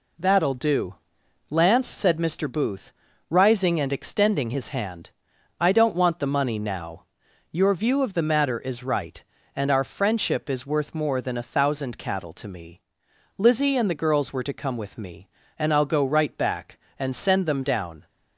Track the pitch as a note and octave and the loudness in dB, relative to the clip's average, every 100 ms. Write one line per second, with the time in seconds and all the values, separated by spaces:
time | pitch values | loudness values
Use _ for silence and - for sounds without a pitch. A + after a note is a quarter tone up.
0 | _ - F#3 G3 D3+ B2+ D3+ C#3 F#2 F#2+ | _ -2 2 4 2 0 0 0 0 -8
1 | _ _ _ _ _ D#3 F3 A#3+ B3+ - | _ _ _ _ _ 2 4 4 0 0
2 | F#3+ D#3+ E3 - C#3+ D3 B2+ F#2+ - _ | 0 2 -2 -2 -4 -2 -2 -4 -12 _
3 | _ _ _ E3+ G3+ G#3+ F3+ E3+ C#3 C#3 | _ _ _ 4 6 4 2 2 0 -2
4 | - - G#3 F3+ A#2 C3+ - C3+ G2+ F2 | -4 0 2 2 -2 -4 -4 -4 -4 -8
5 | - _ _ _ _ _ F3 G3+ A3+ E3+ | -16 _ _ _ _ _ 2 4 2 4
6 | F3+ D#3+ C#3 C#3+ C3 A2 G#2+ F#2+ E2 E2 | 0 0 -2 0 0 -2 -2 -4 -6 -14
7 | _ _ _ _ _ D#3+ F#3+ F3 A3+ C#4 | _ _ _ _ _ 0 0 2 0 0
8 | B3+ F3+ D#3 D3+ C#3+ A#2 C3 A#2 B2+ A2+ | 0 0 2 2 2 0 -4 -6 -2 -2
9 | F2 - _ _ _ - C#3 C3+ C3+ - | -2 -14 _ _ _ -4 0 0 0 -2
10 | G3+ A3+ - C3 - B2+ C#3 D3+ D3 D#3+ | 0 0 -2 -2 -2 -6 -2 -2 -2 -4
11 | D3+ C3 B2+ B2 A#2+ C#3+ C#3+ D3 C3+ A2+ | -2 -2 -2 -6 -2 0 2 0 -6 -6
12 | - G2 E2+ - G#2+ F2+ E2 F2+ _ _ | -4 -6 -6 -12 -12 -12 -14 -20 _ _
13 | _ _ _ - A3 A#3 C#4 C4+ G#3+ E3 | _ _ _ 2 4 4 0 0 0 0
14 | D#3+ D3+ C#3 C3 B2+ - C#3 A#2+ G#2 - | 0 0 0 -4 -4 -4 -6 -6 -8 -8
15 | G2 F2 F#2+ _ _ _ D#3 D3+ C#3+ D#3 | -10 -12 -20 _ _ _ 0 2 2 0
16 | C3+ D3+ D#3 - A#2 F2 - - _ _ | 2 0 0 -2 -2 -2 -10 -20 _ _
17 | C3+ B2+ - F#3+ D#3+ C#3 C3+ A#2 F2 D#2+ | -6 -2 0 2 2 -2 0 -2 -4 -10
18 | _ _ _ | _ _ _